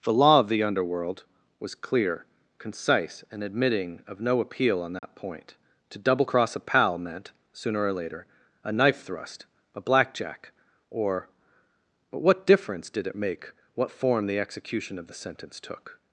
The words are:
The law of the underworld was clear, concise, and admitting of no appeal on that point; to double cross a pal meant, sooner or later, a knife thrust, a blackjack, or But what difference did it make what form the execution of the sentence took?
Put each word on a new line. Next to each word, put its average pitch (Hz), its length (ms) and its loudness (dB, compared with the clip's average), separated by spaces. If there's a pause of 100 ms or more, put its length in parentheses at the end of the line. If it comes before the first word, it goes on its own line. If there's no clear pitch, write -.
The 120 100 0
law 143 260 8
of 107 100 2
the 107 140 2
underworld 90 600 -2 (340)
was 104 160 -8
clear, 95 500 0 (320)
concise, 107 720 -2
and 104 140 -10
admitting 101 640 -2
of 98 120 -14
no 120 220 0
appeal 104 400 0
on 87 120 -8
that 90 200 -12
point; - 420 -14 (360)
to - 80 -16
double 131 260 2
cross 120 320 2
a 104 60 -6
pal 104 360 2
meant, 87 360 -10 (180)
sooner 107 320 -4
or 101 80 0
later, 82 340 -6 (380)
a 107 80 -6
knife 131 320 2
thrust, - 420 -12 (300)
a 107 60 -10
blackjack, 120 720 0 (360)
or 98 380 -2 (840)
But 131 100 -8
what 185 260 4
difference 107 420 4
did 95 180 -4
it - 80 -6
make 98 360 -6 (240)
what 123 160 -2
form 117 360 2
the 101 120 0
execution 101 600 -6
of 82 100 -14
the - 40 -18
sentence - 460 -14
took? - 400 -16 (140)